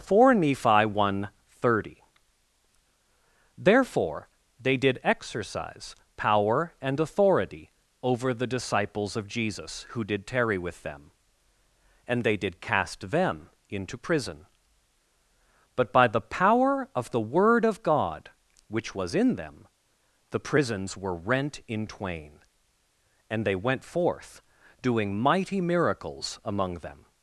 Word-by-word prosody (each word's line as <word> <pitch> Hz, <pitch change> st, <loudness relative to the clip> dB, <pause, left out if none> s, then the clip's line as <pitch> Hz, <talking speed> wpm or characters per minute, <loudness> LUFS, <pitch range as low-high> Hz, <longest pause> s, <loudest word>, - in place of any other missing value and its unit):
Four 240 Hz, +7 st, +8 dB
Nephi 135 Hz, -, +4 dB
one 100 Hz, -1 st, -1 dB, 0.2 s
thirty -, -, -1 dB, 1.6 s
Therefore 255 Hz, -, +3 dB, 0.3 s
they 130 Hz, 0 st, +2 dB
did 130 Hz, -1 st, +2 dB
exercise -, -, -4 dB, 0.2 s
power 110 Hz, +11 st, +2 dB
and 135 Hz, +3 st, -2 dB
authority 160 Hz, -, +1 dB, 0.3 s
over 125 Hz, +1 st, 0 dB
the 125 Hz, +1 st, -3 dB
disciples 105 Hz, -4 st, -2 dB
of 110 Hz, -3 st, -5 dB
Jesus 110 Hz, -1 st, -6 dB
who 115 Hz, -, -6 dB
did 100 Hz, -1 st, -4 dB
tarry 120 Hz, -5 st, +1 dB
with 90 Hz, -1 st, -9 dB
them, 75 Hz, -1 st, -12 dB, 1.0 s
and 120 Hz, 0 st, -1 dB
they 105 Hz, -, +2 dB
did 95 Hz, -3 st, -6 dB
cast -, -, -2 dB
them 75 Hz, -, -1 dB, 0.2 s
into 95 Hz, -3 st, -8 dB
prison; -, -, -3 dB, 1.3 s
but 125 Hz, -, 0 dB
by 125 Hz, -2 st, +8 dB
the 115 Hz, -1 st, -1 dB
power 255 Hz, +7 st, +3 dB
of 125 Hz, -1 st, -4 dB
the 120 Hz, -, 0 dB
word 205 Hz, -, +4 dB
of 220 Hz, -4 st, +1 dB
God, 155 Hz, -3 st, 0 dB, 0.4 s
which 110 Hz, 0 st, -5 dB
was 95 Hz, -, -4 dB
in 245 Hz, +4 st, +4 dB
them, -, -, -13 dB, 0.6 s
the -, -, -3 dB
prisons 115 Hz, -10 st, -1 dB
were 95 Hz, -1 st, -5 dB
rent 130 Hz, -, -2 dB
in 110 Hz, -3 st, -6 dB
twain, 80 Hz, -7 st, -10 dB, 0.9 s
and 110 Hz, 0 st, -3 dB
they 95 Hz, -, +1 dB
went 130 Hz, +9 st, -1 dB
forth 175 Hz, 0 st, -3 dB, 0.4 s
doing 110 Hz, -5 st, -1 dB
mighty 185 Hz, -, +2 dB
miracles 175 Hz, -2 st, -1 dB
among 95 Hz, -4 st, -3 dB
them. 85 Hz, -, -15 dB
120 Hz, 125 wpm, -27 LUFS, 100-160 Hz, 1.6 s, Four